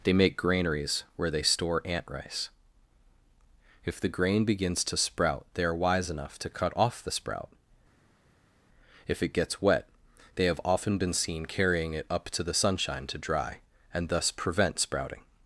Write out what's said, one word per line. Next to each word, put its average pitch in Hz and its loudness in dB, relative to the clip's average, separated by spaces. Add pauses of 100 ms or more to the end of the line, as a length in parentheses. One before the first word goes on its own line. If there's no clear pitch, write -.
They 92 4
make 95 6
granaries 85 0 (120)
where 82 0
they 76 -2
store 85 0
ant 87 -4
rice. - -10 (1400)
If - -4
the 98 0
grain 98 2
begins 95 0
to - -4
sprout - 0
they 90 0
are 85 0
wise 90 2
enough 73 -8
to 85 -6
cut - -2
off 113 2
the - -6
sprout. - -6 (1600)
If - -2
it 87 -2
gets - 0
wet 95 4 (480)
they 92 2
have 85 2
often 92 2
been 87 0
seen 80 -4
carrying 85 0
it 76 -6
up 87 -4
to - -4
the 85 -4
sunshine 69 0
to - -10
dry 73 -4 (360)
and 87 -2
thus 85 0
prevent 90 0
sprouting. - -4 (240)